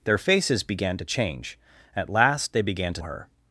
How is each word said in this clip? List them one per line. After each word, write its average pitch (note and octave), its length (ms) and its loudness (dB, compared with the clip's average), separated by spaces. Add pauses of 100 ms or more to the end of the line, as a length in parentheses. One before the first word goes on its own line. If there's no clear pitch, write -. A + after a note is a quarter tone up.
Their G#2+ 140 4
faces F#3 460 2
began F#2 340 -2
to F#2 80 -8
change. D#2 540 -4 (360)
At F#2 140 -4
last B2+ 440 2
they A2+ 100 2
began F#2 320 -2
to D#2+ 80 -6
her. - 280 -10 (220)